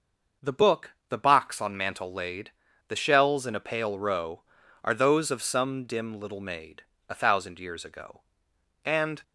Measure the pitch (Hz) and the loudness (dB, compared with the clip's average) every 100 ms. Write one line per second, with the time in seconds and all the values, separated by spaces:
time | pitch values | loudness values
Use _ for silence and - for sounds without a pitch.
0 | _ _ _ _ 131 127 208 165 - _ | _ _ _ _ -8 4 6 6 -4 _
1 | _ 117 135 143 - - 104 98 98 95 | _ 0 6 6 4 -8 -6 -2 -4 -4
2 | 90 92 90 92 113 _ _ _ _ 107 | -8 -6 -6 -8 -14 _ _ _ _ -4
3 | - 143 143 143 127 107 - 117 110 98 | 4 6 6 2 -4 -6 -6 -4 -2 -2
4 | 101 90 82 85 _ _ _ _ - 113 | -2 -2 -4 -10 _ _ _ _ -4 2
5 | 135 151 151 127 - 127 131 135 120 113 | 4 4 0 -4 -2 -2 -2 -4 -6 -6
6 | 113 107 101 101 98 85 80 - _ _ | -6 -8 -10 -8 -8 -10 -12 -20 _ _
7 | _ - 117 98 95 85 90 85 - 80 | _ 0 2 2 -2 -12 -12 -12 -14 -16
8 | - - _ _ _ _ _ _ 143 156 | -16 -20 _ _ _ _ _ _ -4 -2
9 | 156 151 - | -2 -6 -12